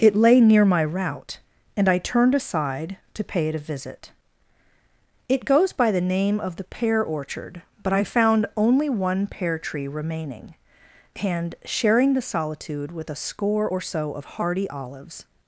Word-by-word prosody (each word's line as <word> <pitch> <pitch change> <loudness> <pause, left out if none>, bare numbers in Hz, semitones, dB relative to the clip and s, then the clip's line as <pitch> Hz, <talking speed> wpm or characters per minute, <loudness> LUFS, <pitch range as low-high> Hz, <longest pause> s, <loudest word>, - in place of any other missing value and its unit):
It 215 -2 +7
lay 230 +4 +8
near 215 -2 +8
my 175 -5 +4
route, 180 +5 -5 0.4
and 200 -1 +3
I 180 -1 +4
turned 245 +6 +3
aside 160 - -2 0.2
to 215 - -5
pay 165 -6 -2
it - - -4
a 160 - -3
visit. 145 -2 -10 1.2
It 260 0 +1
goes 305 +7 +4
by 240 -4 +3
the 185 -3 0
name 195 +3 +1
of 185 -4 -6
the 195 - -8
"Pear 225 +3 0
Orchard," 155 +2 -7 0.2
but 190 - 0
I 195 +1 +3
found 220 -1 +3
only 255 +8 +3
one 195 -4 -1
pear 170 -5 -4
tree 145 -3 -6
remaining, 155 -3 -7 0.7
and 170 -4 -2
sharing 245 +5 +3
the 260 - +1
solitude 155 - -5
with 160 -2 -8
a - - -7
score 210 +7 -2
or 185 0 -3
so 155 -5 -4
of 145 - -9
hardy 180 +3 -3
olives. 135 0 -11
185 Hz, 165 wpm, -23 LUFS, 155-220 Hz, 1.2 s, lay